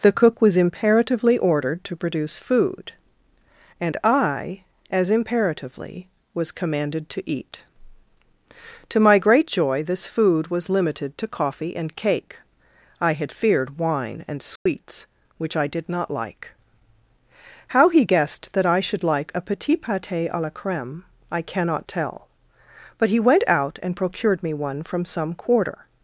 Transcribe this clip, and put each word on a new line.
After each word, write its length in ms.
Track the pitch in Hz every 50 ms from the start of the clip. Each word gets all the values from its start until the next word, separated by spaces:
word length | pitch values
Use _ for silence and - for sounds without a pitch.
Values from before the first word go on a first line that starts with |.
The 100 | - 202
cook 300 | 196 - 240 233 233 -
was 160 | 226 214 175
imperatively 800 | 180 180 180 - - - 214 214 226 233 - 254 214 240 233 240
ordered 460 | - - 180 156 147 - 127 156 180 _
to 120 | - 175
produce 440 | 165 - 170 160 160 151 156 - -
food, 540 | - - 254 247 180 127 - - - - - _ _ _ _ _ _ _ _ _ _ _ _ _ _ _ _ _
and 160 | 175 170 147 - -
I, 600 | 220 247 285 233 151 139 123 - 147 185 - _ _ _ _ _ _
as 220 | - 185 185 180
imperatively, 960 | 214 233 226 - 240 233 214 175 151 - - 127 _ - - - - 180 185 _ _ _ _ _ _
was 180 | 175 165 -
commanded 560 | - - 185 165 151 147 147 147 147 160 156 _
to 200 | - - - -
eat. 340 | 151 123 - _ - - _ _ _ - - - - - _ _ _ _ _ _ _ _ _ _ - - - - - - - _
To 100 | - 220
my 200 | 214 214 208 196
great 260 | 180 208 226 294 320
joy 380 | - - 185 160 135 131 143 156
this 240 | 165 180 180 -
food 400 | - - 233 220 196 170 156 160
was 240 | 170 175 175 170 -
limited 480 | 190 196 185 156 147 - 143 139 - -
to 80 | 220
coffee 480 | 220 - - 156 139 135 - 156 170 -
and 200 | 170 160 156 _
cake: 420 | - - 214 175 - _ _ - - _ _ _ _ _ _ _ _ _ _ _ _
I 140 | 175 165 151
had 180 | 139 156 -
feared 460 | - - - 220 185 139 131 127 139
wine 480 | 156 165 160 156 139 123 110 107 110 -
and 140 | - 147 139
sweets, 640 | - - - _ _ 190 147 - _ - - - - _ _ _ _ _ _
which 180 | _ 160 156 -
I 120 | 160 143
did 200 | 143 - 165 160
not 220 | - 175 175 170 -
like. 460 | 147 123 113 104 - _ - - _ _ _ _ _ _ _ _ _ _ _ _ _ _ _ _ _ - - - - - _
How 220 | _ - 254 294 349
he 140 | 339 320
guessed 520 | 233 - 185 165 147 147 - - - - -
that 120 | 196 185
I 140 | 180 170 185
should 240 | 196 - - 175 -
like 280 | 165 151 143 151 - -
a 80 | 185
petit 340 | - - 202 - - - 320
pâté 560 | 320 - - 208 185 185 - 185 165 165 165
à 80 | - 170
la 100 | 160 156
crême 540 | - - - 196 185 156 123 123 143 170 - _ _ _ _ _
I 120 | - 170
cannot 480 | 165 - - 196 170 170 160 - - -
tell; 400 | - 180 156 - - - - _ _ _ _ _ _ _ _ _ - - - - _
but 120 | _ 226 190
he 100 | 208 233
went 240 | 208 247 285 392 -
out 300 | - 175 151 139 143 - -
and 160 | - 180 180
procured 440 | - 190 175 - - - 220 190 -
me 120 | - 165 156
one 280 | 147 147 139 135 143
from 220 | 160 - - 175 180
some 300 | - - 175 156 160 175
quarter. 440 | - - - 240 226 190 - - - - _ _ _